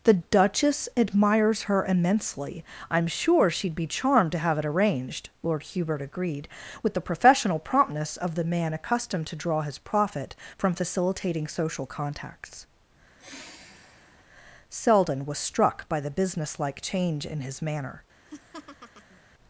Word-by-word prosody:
"The 215 -6 +6
Duchess 205 - +3
admires 215 0 +4
her 195 -2 +1
immensely: 180 -4 -1 0.2
I'm 165 0 +2
sure 260 - +4
she'd 170 0 -3
be 170 - -3
charmed 245 - +3
to 175 - -2
have 160 -1 +1
it 150 - -2
arranged," 155 -4 0
Lord 160 -3 -1
Hubert 160 -4 -4
agreed, 145 +1 -6 0.3
with 220 -3 -1
the 185 - -3
professional 205 - +5
promptness 155 - +1
of 180 -2 -4
the 170 +1 -2
man 165 -1 -1
accustomed 195 0 -3
to 170 - -8
draw 155 0 -1
his 145 -3 -7
profit 210 -1 -2 0.2
from 190 -2 0
facilitating 180 -2 -2
social 160 -5 -4
contacts: 145 +1 -9 2.0
Selden 175 - +3
was 145 -1 -6
struck 215 +7 +1
by 155 -2 0
the 145 +1 -6
businesslike 155 -4 -3
change 175 -6 -2
in 155 -2 -7
his 135 +3 -9
manner. 150 -4 -6
170 Hz, 130 wpm, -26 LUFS, 155-200 Hz, 2.0 s, The